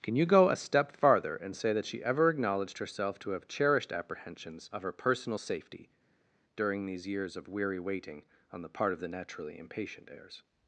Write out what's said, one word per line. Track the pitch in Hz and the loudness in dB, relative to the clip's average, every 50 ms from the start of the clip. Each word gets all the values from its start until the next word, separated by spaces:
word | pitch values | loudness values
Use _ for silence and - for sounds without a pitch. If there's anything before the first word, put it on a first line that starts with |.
| - | -2
"Can | - 113 | 0 2
you | 131 170 | 2 6
go | 170 196 190 185 185 | 8 8 8 8 8
a | - | 4
step | - - - - 143 147 - - | 0 0 2 2 2 2 2 -2
farther | - - 143 123 95 - 78 76 | 4 8 8 8 8 4 -2 -6
and | - 92 98 92 | -6 -6 -8 -8
say | - - 113 107 | -2 0 0 2
that | 107 98 | 0 -2
she | - - 117 - | -4 -8 -4 -2
ever | 117 127 147 160 | 0 2 4 4
acknowledged | 165 160 143 120 101 98 98 98 98 - - | 4 4 2 0 0 0 0 -2 -4 -6 -8
herself | 107 - - - 101 101 98 - | -8 -8 -4 -2 -2 -2 -4 -4
to | - 101 | -6 -4
have | 95 87 - | -4 -6 -6
cherished | - - - 143 143 147 131 - - | -10 -2 2 4 4 4 4 2 -2
apprehensions | - 87 87 - - - - 90 85 - - 85 80 82 - - - | -6 -6 -6 -6 -10 -10 -10 -14 -14 -12 -12 -12 -12 -14 -14 -10 -8
of | 104 | -6
her | 90 90 | -6 -6
personal | - - - 123 127 117 - 120 110 | -8 0 0 0 0 2 -2 -4 -4
safety, | 104 - - 101 80 - _ - - - _ _ _ _ _ _ _ _ _ _ _ _ _ _ | -4 -4 -4 -6 -6 -6 _ -18 -18 -18 _ _ _ _ _ _ _ _ _ _ _ _ _ _
during | - 107 101 98 101 98 | -2 -2 0 0 -2 -4
these | 95 92 90 87 | -6 -6 -6 -6
years | 98 98 98 98 90 87 | -6 -4 -4 -4 -4 -8
of | 92 73 | -10 -12
weary | - 95 104 101 98 95 90 | -8 -4 -2 -2 0 -2 -2
waiting | 87 98 98 92 - - 76 73 _ _ _ _ _ _ | -4 -4 -4 -4 -6 -10 -14 -14 _ _ _ _ _ _
on | - 90 | -12 -12
the | 85 82 | -12 -12
part | - - 107 98 | -2 0 0 0
of | 90 78 | 0 0
the | 87 | -4
naturally | 85 87 92 87 - - - 80 76 85 | -6 -6 -8 -8 -10 -10 -10 -10 -10 -10
impatient | - 82 85 - 110 104 - - - - - | -12 -16 -10 -8 -8 -8 -8 -10 -16 -18 -18
heirs?" | 71 67 - - - - _ _ _ _ _ | -18 -18 -18 -20 -20 -20 _ _ _ _ _